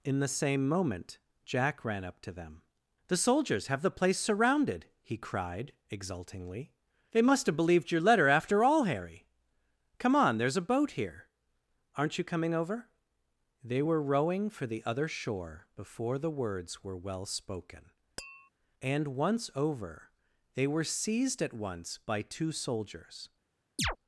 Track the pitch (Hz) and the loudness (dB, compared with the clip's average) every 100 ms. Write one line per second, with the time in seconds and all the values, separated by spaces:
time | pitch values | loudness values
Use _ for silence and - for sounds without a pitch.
0 | 139 139 139 - 147 139 135 170 170 92 | 0 0 0 0 0 2 2 2 0 -2
1 | - - _ _ - 127 135 - 117 101 | -8 -20 _ _ -4 0 0 -2 -4 -4
2 | 90 - - 87 80 78 _ _ _ _ | -6 -10 -14 -12 -14 -16 _ _ _ _
3 | _ 175 - 285 262 113 - 139 170 - | _ 2 4 4 2 -2 0 0 -2 2
4 | 185 185 - 202 240 294 180 87 - _ | 0 2 0 2 4 4 2 -2 -10 _
5 | - - - 104 90 90 127 _ _ 101 | -8 -8 -4 -4 -4 -6 -10 _ _ -10
6 | 95 90 90 98 90 98 151 _ _ _ | -8 -10 -10 -12 -10 -10 -12 _ _ _
7 | _ 226 240 277 - 156 165 175 - 165 | _ 4 6 4 2 2 6 4 4 2
8 | 185 226 139 147 - 202 247 320 214 107 | 6 6 6 4 4 4 6 6 4 0
9 | 85 85 _ _ _ _ _ _ _ _ | -6 -14 _ _ _ _ _ _ _ _
10 | 247 285 190 113 123 160 175 262 294 - | 4 6 6 4 2 0 0 2 2 -2
11 | 95 76 - _ _ _ _ _ _ - | -6 -6 -20 _ _ _ _ _ _ -4
12 | 151 - 175 170 165 165 165 226 - _ | -2 -2 -4 -2 0 -2 -2 -6 -10 _
13 | _ _ _ _ _ _ 113 127 151 160 | _ _ _ _ _ _ -4 0 2 0
14 | 139 139 160 190 208 - 127 113 - 117 | 2 2 2 0 -4 -4 -6 -4 -4 -2
15 | 156 - - 98 85 78 _ - 98 - | -4 -4 -4 -6 -6 -14 _ -16 -16 -6
16 | 113 139 160 147 113 95 87 - 98 92 | -4 -2 -4 -2 -4 -4 -8 -12 -10 -8
17 | 98 92 101 - - 92 - - - _ | -8 -8 -6 -8 -8 -10 -10 -20 -20 _
18 | _ - - - - _ _ _ 131 143 | _ -16 -16 -20 -20 _ _ _ -2 0
19 | 147 131 165 226 - 131 151 139 90 78 | -2 0 0 0 -2 -2 0 -2 -8 -12
20 | - _ _ _ _ - 139 156 156 - | -20 _ _ _ _ -2 0 0 -2 -4
21 | - 220 262 - 147 120 101 87 82 - | -2 0 0 -2 -4 -4 -6 -6 -10 -12
22 | - 104 104 - 160 156 - 113 104 82 | -4 -4 -4 -4 -4 -4 -4 -4 -4 -12
23 | - - - _ _ _ _ - - - | -16 -18 -18 _ _ _ _ -4 -4 -4